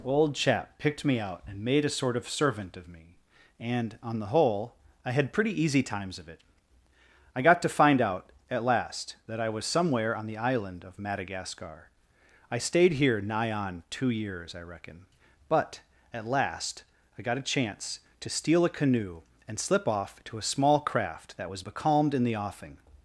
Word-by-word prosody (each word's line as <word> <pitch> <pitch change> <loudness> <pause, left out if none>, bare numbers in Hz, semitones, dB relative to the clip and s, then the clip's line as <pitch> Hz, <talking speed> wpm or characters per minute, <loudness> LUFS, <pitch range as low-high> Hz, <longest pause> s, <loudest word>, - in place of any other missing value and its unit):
old 145 +2 +3
chap 135 0 +1
picked 150 0 -2
me 135 -5 +3
out, 95 -5 -8
and 100 0 -12
made 140 +5 +3
a - - +2
sort 130 -4 -1
of 120 - -6
servant 105 - -1
of 90 -1 -16
me, 85 0 -22 0.4
and, 115 -2 -3
on 115 -2 -5
the 105 - -7
whole, 115 -5 +2 0.3
I 125 - -2
had 135 0 +1
pretty 215 -3 +1
easy 140 -4 +4
times 100 -6 -7
of 85 - -18
it 80 -1 -18 0.9
I 125 - -2
got 170 +4 +8
to 165 - +1
find 145 -5 +6
out, 100 -6 -2 0.2
at - - -2
last, - - 0
that 110 +1 -7
I 115 - -1
was 110 -1 -4
somewhere 125 -10 +2
on 110 0 -7
the 110 - -8
island 110 -7 -2
of 95 +1 -18
Madagascar. 100 -2 -8 0.6
"I 120 - -1
stayed 175 +9 +5
here 130 -7 +3
nigh 110 +2 -2
on 95 -5 -5
two 130 - -1
years, 100 -8 -5
I 85 - -13
reckon; 85 0 -17 0.4
but - - +1 0.3
at - - -8
last - - -1 0.3
I - - -11
got 120 +1 -1
a - - -4
chance 125 -5 -2 0.2
to - - -9
steal 170 +3 +4
a - - +3
canoe 115 - 0 0.3
and 110 - -10
slip 195 - +1
off 100 -3 -2
to 115 - -10
a - - -9
small 145 +7 +4
craft - - -4
that - - -7
was 95 0 -9
becalmed 150 +9 +1
in 130 - +2
the 120 -2 +1
offing. 100 -2 -8
115 Hz, 190 wpm, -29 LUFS, 100-140 Hz, 0.9 s, got